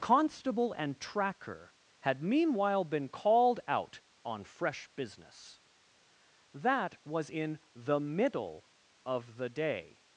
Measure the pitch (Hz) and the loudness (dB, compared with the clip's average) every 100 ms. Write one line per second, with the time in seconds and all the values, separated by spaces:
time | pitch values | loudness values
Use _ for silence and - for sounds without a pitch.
0 | - 254 311 - 269 226 240 170 151 135 | 6 4 4 -2 -4 0 -2 -2 -4 -4
1 | - 208 196 - - 82 87 _ _ _ | -6 -2 -2 -4 -12 -12 -14 _ _ _
2 | 147 131 165 285 339 214 202 196 165 151 | 0 2 2 2 4 2 2 2 0 -2
3 | 135 - 208 233 247 220 - 123 85 - | -2 0 4 6 6 2 0 -2 -2 -14
4 | _ _ 120 107 95 - 165 127 - - | _ _ -8 -6 -8 -4 -4 -4 -12 -10
5 | 120 - 76 - - - _ _ _ _ | -10 -10 -20 -20 -20 -20 _ _ _ _
6 | _ _ _ _ _ 143 208 269 180 - | _ _ _ _ _ -2 0 2 -2 -8
7 | 151 160 147 156 156 156 _ 117 120 147 | -6 -4 -4 -4 -4 -6 _ -10 0 0
8 | 147 160 262 147 95 80 _ _ _ _ | 0 0 0 0 -6 -10 _ _ _ _
9 | 127 127 117 113 123 120 156 107 80 - | -4 -4 -4 -8 -6 -2 -2 -2 -8 -20
10 | _ | _